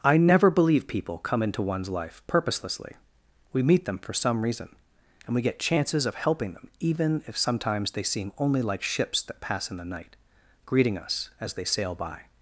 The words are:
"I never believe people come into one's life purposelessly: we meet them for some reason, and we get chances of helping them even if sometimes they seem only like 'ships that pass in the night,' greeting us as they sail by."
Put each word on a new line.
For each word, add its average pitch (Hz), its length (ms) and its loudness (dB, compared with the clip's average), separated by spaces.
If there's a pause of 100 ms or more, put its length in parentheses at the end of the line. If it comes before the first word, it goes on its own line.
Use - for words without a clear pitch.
"I 147 140 6
never 175 320 8
believe 165 380 4
people 90 320 -4
come 117 240 -2
into 110 180 -2
one's 95 280 -2
life 85 360 -6
purposelessly: - 720 -2 (560)
we 131 100 2
meet 175 220 6
them 95 140 -4
for - 160 -10
some 117 320 0
reason, 113 320 -4 (500)
and 117 80 -4
we 123 80 0
get 120 160 -2
chances 147 480 0
of 110 80 -2
helping 139 380 -2
them - 260 -18
even 156 480 0
if 110 100 -10
sometimes 107 540 -2
they 101 140 -6
seem 98 340 -4
only 139 240 0
like 101 200 -4
'ships - 400 -2
that - 180 -12
pass - 320 -6
in 95 40 -6
the 87 80 -10
night,' 87 300 -10 (520)
greeting 123 300 2
us - 340 -8 (100)
as 107 140 -8
they 92 100 -6
sail 92 320 -2
by." 82 300 -10 (160)